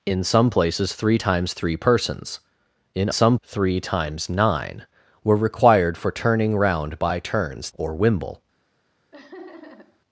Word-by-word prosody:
In 95 -1 -2
some 115 +8 +4
places 90 -1 0
three 110 +1 +1
times 90 -4 -1
three 85 -2 -4
persons, 120 +4 -1 0.5
in 95 +3 -1
some 115 +2 +4
three 95 -2 -2
times 80 +1 -4
nine, 105 +5 -1 0.4
were 105 -1 +4
required 110 -5 +4
for - - -4
turning 110 -2 0
round 80 -6 -1
by 85 +1 -2
turns - - -5
or 80 0 -6
wimble. 105 +1 -1
95 Hz, 125 wpm, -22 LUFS, 85-110 Hz, 0.5 s, some